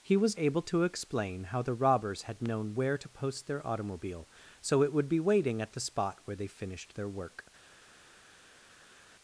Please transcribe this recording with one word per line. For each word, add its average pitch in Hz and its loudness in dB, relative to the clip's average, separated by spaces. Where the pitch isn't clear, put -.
He 196 4
was 214 4
able 156 2
to 170 2
explain 98 -4
how 120 -2
the 123 0
robbers 113 2
had 110 -10
known 107 -2
where 131 0
to - -12
post - -6
their 139 -6
automobile 98 -6
so 139 4
it 143 4
would 143 2
be 165 2
waiting 160 2
at 110 -6
the 123 -8
spot 98 -2
where 101 -6
they 98 -4
finished - -10
their 101 -6
work. 98 -10